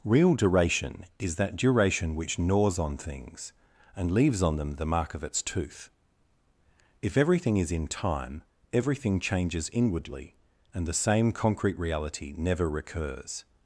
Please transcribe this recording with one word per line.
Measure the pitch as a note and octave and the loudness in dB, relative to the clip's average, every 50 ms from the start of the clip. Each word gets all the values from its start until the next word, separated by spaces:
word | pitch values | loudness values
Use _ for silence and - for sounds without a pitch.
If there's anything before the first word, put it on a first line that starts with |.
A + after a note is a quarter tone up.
| - | 2
Real | G#2 A2+ C#3+ F3 F#3 D#3+ | 4 6 6 8 6 6
duration | A#2+ G#2+ F#2+ F2 F2+ F2 E2+ - - - C2+ - - - - _ _ | 6 4 6 6 6 4 4 2 -2 -4 -6 -10 -12 -18 -20 _ _
is | G2+ F2+ E2 | -6 -6 -2
that | E2 G2+ F#2 - | -2 -2 -2 -2
duration | - - C3 B2+ A#2 G2+ F#2+ - - F2 D#2+ D#2 | 0 2 4 6 6 4 4 2 0 -2 -2 -2
which | D#2 E2 - - - | -4 -4 -4 -2 0
gnaws | E2+ F2 G2 G2+ G#2 G#2 F2+ F2 | 2 2 4 4 4 2 2 0
on | D#2+ D2+ C#2+ | -4 -4 -4
things, | D2 - D2+ C#2+ C2+ B1 - - - - - _ _ _ _ _ _ _ _ - | -6 -8 -10 -10 -10 -14 -16 -16 -16 -18 -18 _ _ _ _ _ _ _ _ -8
and | - F2+ E2+ | -4 -2 0
leaves | F2+ A2+ C#3 D#3 A#2+ F#2+ | 2 4 4 4 2 2
on | F#2 E2 D#2 | 2 2 2
them | D2 D2 D2 C#2+ | 0 -4 -6 -4
the | C#2 D#2 | -4 -2
mark | D#2 E2 E2 D#2+ - - | 0 0 0 -2 -4 -8
of | D2+ D2 | -10 -10
its | - - - - | -6 -8 -6 -8
tooth. | - - G2 D2 - - - - - _ _ _ _ _ _ _ _ _ _ _ _ _ _ _ _ _ _ _ _ _ _ - | -4 -4 -4 -6 -6 -10 -18 -20 -20 _ _ _ _ _ _ _ _ _ _ _ _ _ _ _ _ _ _ _ _ _ _ -6
If | G2+ - | 0 2
everything | C3+ D3 D#3+ F3+ F3 - A#2 G#2+ | 2 4 4 2 2 2 2 2
is | G2 F2+ D2 | 2 2 0
in | F2 E2 D#2 | 0 -4 -4
time, | D2 - - - F#2+ D#2 C#2 B1+ B1+ C#2 D#2 - _ _ _ _ _ - | -4 -6 -4 -2 -2 -2 -2 -4 -8 -12 -14 -14 _ _ _ _ _ -2
everything | B2 A#2+ C#3+ C#3 - - G#2+ F#2+ F#2 | 0 0 0 -4 -2 0 0 0 0
changes | - - G2 F2+ F2+ E2+ F2 E2+ D#2 - | 0 -2 -2 0 0 0 -2 -4 -6 -4
inwardly, | - A#2 A#2+ A#2 F2 D#2+ C#2+ - C2+ C2+ C2+ - _ _ _ _ _ _ _ _ - | 0 0 0 0 0 -2 -6 -8 -12 -12 -14 -16 _ _ _ _ _ _ _ _ -8
and | F#2 E2+ | -6 -4
the | D#2+ E2+ | -4 -4
same | - - A2 G#2 A2 A2+ A#2 | -2 0 2 2 4 4 2
concrete | G#2+ - - A2 G#2 - - G2+ F2+ | 0 2 0 0 2 2 0 -2 0
reality | - F2 E2 D#2+ D2+ D2+ D2 - - D#2 C#2+ C#2+ | 0 -4 -2 -2 -2 -4 -6 -8 -10 -12 -10 -6
never | D#2 D#2+ F2+ F2+ E2 F2 | -2 0 0 2 2 0
recurs. | D#2+ D2 D2 - - - E2+ D#2 C#2+ C2 C2 - - - - - _ _ _ _ | -2 -2 -4 -8 -8 -8 -6 -6 -6 -6 -10 -12 -14 -14 -14 -16 _ _ _ _